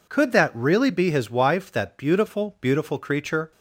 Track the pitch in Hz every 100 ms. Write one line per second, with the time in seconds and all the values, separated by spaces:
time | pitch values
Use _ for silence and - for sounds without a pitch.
0 | _ - 294 220 156 117 131 202 269 175
1 | 180 147 107 120 131 180 - 113 101 -
2 | 135 185 214 208 208 - 127 139 143 135
3 | - 143 147 156 156 _